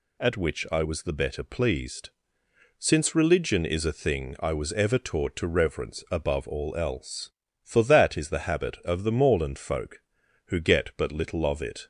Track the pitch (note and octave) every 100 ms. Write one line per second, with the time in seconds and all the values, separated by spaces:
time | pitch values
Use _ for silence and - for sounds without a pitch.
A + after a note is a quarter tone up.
0 | _ _ - G#2+ E2 - - E2 D#2 D#2
1 | - D2 C2+ - C#2 - B2 D2+ B1 -
2 | - _ _ _ _ _ _ _ - D#3
3 | D#3 D#3+ D#3+ F3+ D#3+ F#2+ E2 D#2+ D#2+ -
4 | E2 C#2 C2 - D#2+ D#2 D2+ E2 G#2 B2+
5 | - D#2+ C#2+ - F2 E2+ D#2 - A1+ -
6 | - F2 D#2 C#2 - D2 D2+ - D#2 B1+
7 | - - - _ _ _ - A#2 A2+ D3+
8 | F2 - D#2 D2 - D2+ C2+ - - F2+
9 | G#2+ A#2 C#3 G2 D2 C#2 - C2+ - -
10 | _ _ _ _ _ F2+ D#2+ E2 - -
11 | D#2 D2+ D#2 E2+ D2+ D2 B1+ -